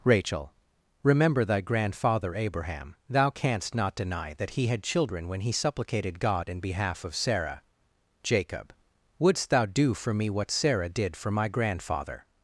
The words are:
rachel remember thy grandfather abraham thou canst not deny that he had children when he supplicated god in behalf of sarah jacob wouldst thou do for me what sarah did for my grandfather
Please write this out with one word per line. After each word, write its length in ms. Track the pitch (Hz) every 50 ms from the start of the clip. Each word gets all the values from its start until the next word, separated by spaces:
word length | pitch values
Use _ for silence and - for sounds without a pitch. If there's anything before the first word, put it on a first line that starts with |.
| _
rachel 480 | 127 117 98 90 - - 76 71 - _ _ _ _ _ _ _ _ _ _ -
remember 420 | 139 139 143 156 165 147 131 113
thy 160 | 95 104 101
grandfather 720 | 92 - 117 113 107 101 95 - - 120 113 110 - 90 85
abraham 640 | 104 110 104 87 85 76 78 78 71 69 73 - _ _
thou 220 | - 123 139 139 139
canst 460 | - - - 135 120 98 - - -
not 200 | 117 101 95 -
deny 380 | - 101 90 90 85 80 76 76
that 160 | - 104 -
he 160 | - 139 127
had 140 | 113 123 110
children 460 | - - - 175 156 110 98 85 82
when 140 | 87 92 95
he 100 | 98 120
supplicated 680 | 110 - - 151 - - 120 - - 107 98 95 85 87
god 300 | - 110 98 87 85 -
in 100 | 90 90
behalf 440 | 90 95 85 92 104 92 82 - -
of 100 | 85 -
sarah 460 | - - 131 110 92 82 71 69 - _ _ _ _ _ _ _ _ _ _ _ _ -
jacob 500 | - 120 101 87 - - 55 52 _ - _ _ _ _ _ _ _ _
wouldst 320 | _ 147 185 190 - - -
thou 160 | 151 127 113
do 280 | 101 95 139 147 135 104
for 200 | - - 123 107
me 160 | 104 107 107
what 220 | 98 101 101 -
sarah 380 | - - - 151 127 98 87 87
did 260 | 85 - 104 90 82
for 160 | - - 107
my 160 | 101 107 107
grandfather 760 | 110 95 123 117 107 95 87 - - 85 71 71 - - - - _ _ _